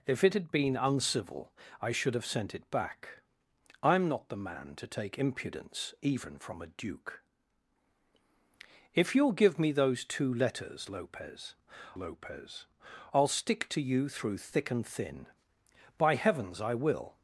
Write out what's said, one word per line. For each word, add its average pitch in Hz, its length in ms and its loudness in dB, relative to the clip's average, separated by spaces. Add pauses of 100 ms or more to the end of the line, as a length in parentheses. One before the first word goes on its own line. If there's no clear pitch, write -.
If 131 160 2
it 190 100 6
had 190 160 -2
been 139 260 2
uncivil 123 760 0 (280)
I 117 100 -2
should 123 240 -2
have 117 100 -2
sent 104 300 -4
it - 160 -12
back. - 500 -6 (640)
I'm 175 260 6
not 127 200 -2
the 110 80 -6
man 73 380 -10
to - 120 -12
take - 300 -6
impudence - 840 -4
even 113 380 -2
from - 200 -10
a 82 140 -12
duke." - 480 -8 (1700)
"If 175 200 4
you'll 269 220 6
give 196 220 6
me 156 120 4
those 135 320 4
two 131 300 -2
letters, 117 560 -2
Lopez 87 640 -12 (440)
Lopez, - 680 -10 (480)
I'll 139 180 6
stick - 380 0
to 160 120 -2
you 131 280 2
through 104 300 -4
thick - 320 -2
and 120 140 0
thin. - 440 -8 (680)
By 151 200 4
heavens 104 440 0
I 117 140 0
will! 117 380 0 (100)